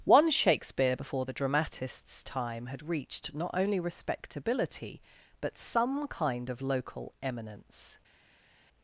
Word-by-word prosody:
One 315 +4 +9
Shakespeare 130 - +4
before 130 0 -3
the 130 0 -6
dramatist's 135 -2 0
time 120 -2 -4
had 135 +5 -9
reached 155 -1 -3
not 170 +4 -3
only 190 +1 +2
respectability 180 +7 -2 0.4
but - - -4
some 265 +5 +3
kind 125 - -2
of 125 0 -5
local 135 -1 -3
eminence. 115 -6 -5
135 Hz, 115 wpm, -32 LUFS, 130-175 Hz, 0.4 s, One